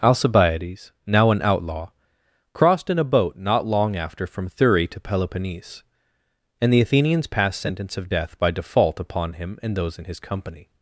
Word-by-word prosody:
Alcibiades, 95 -7 +3
now 105 +2 +5
an 105 -2 +2
outlaw, 85 -5 -1 0.6
crossed 175 +4 +3
in 185 - 0
a 160 - +3
boat 130 - +1
not 100 +4 0
long 105 -1 0
after 85 +2 -6
from 90 +1 -8
Thurii 95 -8 +3
to - - -13
Peloponnese; 90 -2 -6 0.8
and 120 +1 +3
the 120 - +7
Athenians 145 +6 +2
passed 100 -3 -1
sentence 95 0 -6
of 95 -1 -8
death 85 -1 -4
by 85 - +3
default 85 - 0
upon 85 -1 -5
him 85 +5 -11
and 110 -3 -5
those 85 -2 -5
in - - -14
his - - -11
company. 95 -1 -10
95 Hz, 170 wpm, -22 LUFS, 85-110 Hz, 0.8 s, the